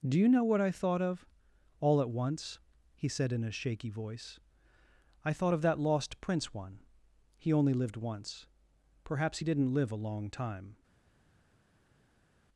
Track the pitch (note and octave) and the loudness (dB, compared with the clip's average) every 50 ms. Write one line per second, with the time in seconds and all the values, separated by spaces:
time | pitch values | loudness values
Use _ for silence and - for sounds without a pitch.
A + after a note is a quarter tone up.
0 | - C3 C3 F3 G3+ A#3+ B3+ B3 A#3 A3 A3 G3+ G3 F#3+ F3+ - - F3+ F3+ F3+ | 0 2 4 4 6 6 6 6 4 4 2 2 2 0 0 0 0 0 2 2
1 | F#3 F3+ F3+ F3+ - _ _ _ _ - _ _ _ _ _ _ D3 D3 D3+ C#3+ | 0 -2 -2 -6 -10 _ _ _ _ -20 _ _ _ _ _ _ 4 4 6 4
2 | C3 A#2+ A2+ A#2+ B2 C3+ D#3 D#3 - - - - _ _ _ _ _ _ _ - | 4 0 0 0 0 0 -2 -4 -6 -12 -14 -16 _ _ _ _ _ _ _ -4
3 | - C3 - - C3+ B2 B2 A#2 A2+ A2 G#2 - - C3+ A#2 A2 - A2+ G2+ A2+ | -4 -4 0 0 0 0 2 0 -2 -2 -4 -4 -4 -4 -4 -4 -8 -10 -8 -8
4 | A2 G#2+ A2+ A#2 - - - - _ _ _ _ _ _ _ _ _ _ _ _ | -8 -8 -10 -12 -14 -16 -18 -20 _ _ _ _ _ _ _ _ _ _ _ _
5 | _ _ _ _ _ D#3 D#3 - F3+ F3+ F3 D#3 D#3 E3 D#3 - D3 D#3 D3+ D3 | _ _ _ _ _ -4 -2 0 2 2 2 4 4 2 2 4 2 2 2 2
6 | C3+ - - _ - - F#3+ D#3 - - - G#2 F#2+ F#2+ F#2+ G2+ - - - - | 0 -4 -12 _ -4 -2 -2 -2 -2 -4 -10 -12 -12 -12 -14 -18 -20 -20 -20 -20
7 | _ _ _ _ _ _ _ _ - E3 D#3 D3+ C#3+ C#3 C3 B2 B2+ A2+ G#2 A2+ | _ _ _ _ _ _ _ _ 0 2 4 4 4 4 4 2 0 -2 -4 -6
8 | A2+ A#2 A2 G2+ G2 - - - - _ _ _ _ _ _ _ _ _ _ _ | -6 -6 -6 -8 -10 -14 -14 -16 -18 _ _ _ _ _ _ _ _ _ _ _
9 | _ - D#3+ C#3 D#3 D#3+ - - D#3 D#3+ D#3+ C#3+ C3+ B2+ B2+ D3 C#3 G#2+ A2 G#2+ | _ -6 -2 -2 -2 -2 -2 -2 -2 0 2 2 2 2 2 0 0 0 -2 -6
10 | A2 G#2+ G#2+ G#2 G#2 G2+ - - B2+ A2+ G2+ F#2+ F#2+ G2 G#2+ _ _ _ _ _ | -6 -6 -4 -6 -6 -8 -6 -6 -6 -6 -6 -10 -12 -16 -18 _ _ _ _ _
11 | _ _ _ _ _ _ _ _ _ _ _ _ _ _ _ _ _ _ _ _ | _ _ _ _ _ _ _ _ _ _ _ _ _ _ _ _ _ _ _ _
12 | _ _ _ _ _ _ _ _ _ _ _ | _ _ _ _ _ _ _ _ _ _ _